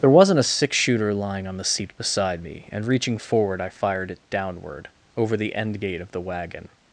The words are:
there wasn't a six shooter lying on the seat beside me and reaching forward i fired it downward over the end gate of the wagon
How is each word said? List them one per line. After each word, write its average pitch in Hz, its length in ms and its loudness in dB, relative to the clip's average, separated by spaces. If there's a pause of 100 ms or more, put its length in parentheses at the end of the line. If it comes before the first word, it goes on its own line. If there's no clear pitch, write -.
there 139 80 8
wasn't 180 300 8
a 127 40 4
six - 320 0
shooter 110 380 2
lying 98 340 -4
on 92 100 -8
the 95 60 -8
seat - 320 -4
beside 92 480 -2
me 78 280 -14
and 107 160 -6
reaching 123 320 0
forward 101 420 0
i 92 80 -6
fired 92 400 -2
it 90 80 -10 (140)
downward 90 560 -8 (280)
over 113 220 0
the 107 180 -4
end 107 240 -4
gate 95 240 -6
of 90 120 -14
the 90 80 -6
wagon 87 480 -10 (240)